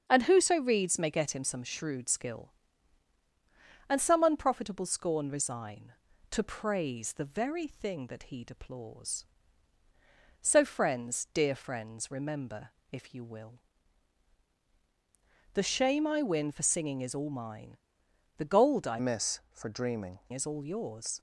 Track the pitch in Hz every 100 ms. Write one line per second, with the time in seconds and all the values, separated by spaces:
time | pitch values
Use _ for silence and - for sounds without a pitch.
0 | _ 262 233 370 - 339 247 214 185 -
1 | 160 165 147 135 135 127 123 - 156 131
2 | 120 - 123 113 - _ _ _ _ _
3 | _ _ _ _ _ _ - - - 277
4 | - 330 320 294 269 247 220 190 180 -
5 | 175 156 143 143 - 120 107 104 113 -
6 | _ _ - - 214 - 214 202 151 120
7 | 110 - 143 196 254 339 302 - 208 170
8 | 123 120 - 127 117 120 - 127 113 123
9 | 107 - - _ _ _ _ _ _ _
10 | _ - - _ - 302 285 - 180 127
11 | 120 - - - 147 127 - 120 110 113
12 | - 135 143 151 127 107 117 _ _ 135
13 | - 131 117 110 110 123 _ _ _ _
14 | _ _ _ _ _ _ _ _ _ _
15 | _ _ _ _ _ - 190 - 262 285
16 | 311 302 254 156 147 143 151 180 151 135
17 | 127 143 151 135 113 110 120 - _ _
18 | _ _ _ - 151 196 269 247 131 113
19 | 127 110 - - _ - 117 104 123 117
20 | 92 92 _ 131 151 151 143 208 156 110
21 | - -